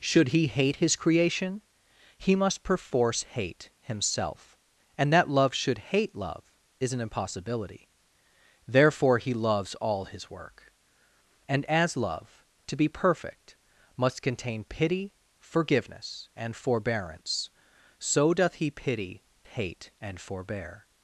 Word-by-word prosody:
Should 160 -5 +5
He 160 +3 +4
hate 140 +1 +1
His 165 -4 +4
Creation, 170 +4 +2 0.6
He 190 0 +3
must 195 -1 +1
perforce 125 - +1
hate - - -8
Himself; 105 -2 -3 0.4
and 140 +3 +2
that 175 -2 +7
Love 135 -2 +4
should 130 -3 0
hate 205 0 -1
Love - - -9 0.3
is 130 -1 -1
an 130 - -3
impossibility. 105 -1 -6 0.8
Therefore 135 -2 +6
He 125 +1 -3
loves 110 -4 0
all 100 -3 -2
His - - -13
work; - - -18 0.8
and 140 0 0
as 165 +2 +3
Love, 120 -3 -6 0.2
to - - -6
be 150 - +3
perfect, 180 0 -2 0.4
must 130 +1 0
contain 120 -4 -4
Pity, 180 - -2 0.2
Forgiveness, 165 -2 -2
and 115 0 -8
Forbearance, 110 -8 -2 0.5
so 150 +3 +4
doth 180 -1 +2
He 155 -4 -2
pity, 115 -11 -5 0.2
hate, - - -8
and 100 -4 -10
forbear. 95 0 -10
135 Hz, 125 wpm, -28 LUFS, 115-165 Hz, 0.8 s, that